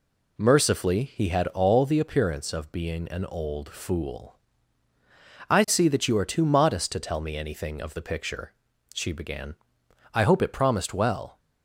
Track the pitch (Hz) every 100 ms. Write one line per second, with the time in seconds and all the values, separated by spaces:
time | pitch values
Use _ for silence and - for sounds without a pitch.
0 | _ _ _ - 110 143 - 101 92 95
1 | 139 - 95 90 87 - 92 117 139 156
2 | 151 - 95 73 - 82 78 87 82 82
3 | 82 90 95 85 76 73 71 - - 87
4 | 71 60 - _ _ _ _ _ _ _
5 | _ _ - - - 175 214 - 170 139
6 | - 107 92 - 160 143 156 95 - 95
7 | - 78 78 76 76 73 78 76 78 82
8 | - 80 - - - _ _ _ _ -
9 | - 73 - 71 71 - _ _ _ _
10 | _ 113 110 185 101 - 135 104 - 92
11 | 117 90 - _ _ _